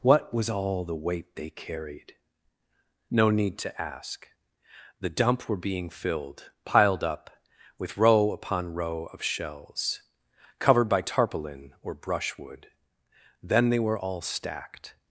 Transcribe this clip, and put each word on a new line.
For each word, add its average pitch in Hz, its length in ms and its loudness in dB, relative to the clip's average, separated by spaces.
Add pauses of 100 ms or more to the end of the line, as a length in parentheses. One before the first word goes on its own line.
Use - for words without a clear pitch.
What 135 320 4
was 117 160 0
all 98 360 0
the 82 100 -4
weight 82 400 -4
they 76 140 -8
carried? 78 640 -10 (960)
No 113 200 6
need 104 300 0
to - 220 -8
ask. - 460 -10 (720)
The 92 100 -2
"dump" 120 380 0
were 104 100 0
being 90 320 -4
filled, 76 640 -6 (140)
piled 98 380 6
up, 80 260 -4 (480)
with 92 200 -6
row 107 340 6
upon 90 420 -4
row 82 400 -4
of - 100 -12
shells, - 760 -6 (580)
covered 120 260 6
by 104 160 2
tarpaulin 76 800 -2
or 87 120 -6
brushwood 71 760 -6 (760)
then 113 260 4
they 120 100 2
were 110 180 0
all 95 240 -4
stacked. - 720 -10 (160)